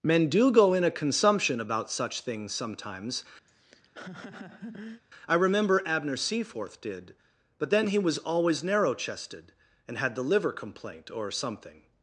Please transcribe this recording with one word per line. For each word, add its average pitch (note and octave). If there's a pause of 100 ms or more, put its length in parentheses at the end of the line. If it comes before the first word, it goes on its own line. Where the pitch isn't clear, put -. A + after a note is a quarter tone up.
Men D#3+
do A3+
go G#3
in F#3
a E3+
consumption D#3
about A2
such -
things G#2+
sometimes. G#2+ (2000)
I D#3+
remember F#3+
Abner D3
Seaforth G3+
did, F#2 (440)
but D3
then G#3+
he G3+
was E3
always E3
narrow F#3
chested, F#2+ (360)
and A#2+
had C3
the B2+
liver E3
complaint, G2
or G#2
something. F#2+ (180)